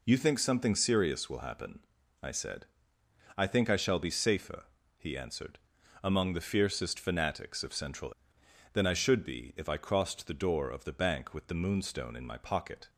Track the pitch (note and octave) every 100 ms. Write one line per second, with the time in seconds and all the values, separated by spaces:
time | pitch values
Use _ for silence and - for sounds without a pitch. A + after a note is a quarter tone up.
0 | - B2+ D#3 C#3 - B2+ B2 G2 - A2+
1 | E2+ B1+ - B1+ B1+ A1+ - - _ _
2 | _ _ C2+ B1+ A1 G1+ - _ _ _
3 | _ _ - - G2 B2 A2 G2 - F2+
4 | E2+ - A2+ G2+ - - - _ _ _
5 | D#2+ C2 B1+ - - - _ _ _ -
6 | G2 F#2+ F#2 E2+ - G#2 G2+ - F2+ -
7 | - E2+ D#2 - - - C#2+ - D2 C#2
8 | C2+ - _ _ _ - - G#2 F#2 F2
9 | - B2 - B1 B1+ - D#2+ D2+ - G2
10 | F#2 - - D2+ F#2+ D#2+ C2+ C2+ - -
11 | F#2 D2 - D#2 - E2+ F#2 G2 F#2+ C#2+
12 | A#1+ A#1 A#1+ A#1 - F#2 - - -